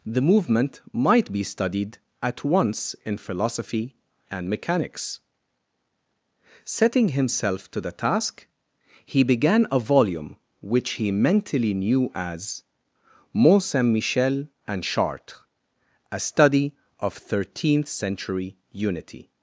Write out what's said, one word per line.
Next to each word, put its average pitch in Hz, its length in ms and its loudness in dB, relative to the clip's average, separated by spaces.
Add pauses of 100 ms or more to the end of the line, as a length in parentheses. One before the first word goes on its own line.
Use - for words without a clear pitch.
The 113 160 0
movement 143 600 2 (100)
might 170 400 2
be 101 120 -2
studied 101 560 -4 (240)
at 123 200 -6
once 143 520 0 (100)
in 107 120 -4
philosophy 110 800 -6 (340)
and 92 180 -6
mechanics. - 720 -4 (1500)
Setting 233 440 2
himself 127 600 -2
to 104 120 -6
the 87 100 -6
task, - 560 -4 (580)
he 135 160 2
began 139 500 4
a 135 80 2
volume 107 580 0 (220)
which 120 320 0
he 104 200 -2
mentally 120 640 2
knew 117 400 0
as 87 480 -8 (680)
"Mont 160 300 6
Saint 123 280 0
Michel 131 580 0 (200)
and 98 160 -4
Chartres: - 540 -4 (760)
a - 80 -6
Study 143 540 2 (260)
of - 160 -4
Thirteenth 147 760 -2
Century 95 680 -6 (140)
Unity." 98 580 -6 (140)